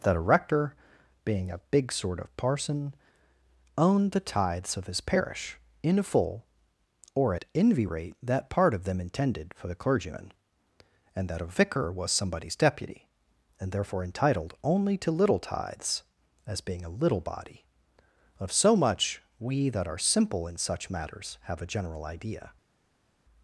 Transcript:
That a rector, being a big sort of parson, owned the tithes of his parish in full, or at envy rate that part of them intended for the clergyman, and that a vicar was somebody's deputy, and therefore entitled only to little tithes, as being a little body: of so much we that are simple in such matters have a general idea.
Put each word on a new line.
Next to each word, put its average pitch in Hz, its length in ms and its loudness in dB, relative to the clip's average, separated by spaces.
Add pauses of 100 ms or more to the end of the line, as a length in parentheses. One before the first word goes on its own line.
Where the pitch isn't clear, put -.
That 95 140 4
a 82 60 0
rector, 147 540 4 (500)
being 92 260 0
a 90 80 -8
big 135 320 2
sort 90 280 -2
of - 160 -12
parson, 143 600 -2 (800)
owned 196 340 6
the 196 80 0
tithes 92 560 0
of 92 120 -6
his 90 140 -4
parish - 560 -2 (260)
in 185 180 4
full, 104 440 2 (680)
or 123 220 4
at 87 200 -2
envy 165 340 4
rate 85 360 -6
that 127 300 -2
part 175 240 4
of 90 80 -4
them 92 180 -2
intended 90 540 -2
for - 120 -10
the 87 80 -6
clergyman, 98 580 -2 (840)
and 92 140 -4
that 85 120 -4
a 82 60 -6
vicar 92 440 0
was 92 200 -4
somebody's 85 440 -2
deputy, - 540 0 (500)
and 95 120 -4
therefore 101 320 -2
entitled 90 500 0 (100)
only 196 360 2
to - 120 0
little 160 280 2
tithes, - 640 -6 (420)
as 95 160 -6
being 90 240 -6
a 85 120 -10
little 131 240 2
body: - 440 -10 (760)
of 95 140 -6
so 220 240 6
much - 460 2 (160)
we 135 320 0
that 95 160 -2
are 82 120 -6
simple 104 480 0
in 85 120 -10
such - 320 -4
matters - 500 -8
have 87 220 -6
a 87 40 -8
general 82 380 -6
idea. 85 460 -10 (920)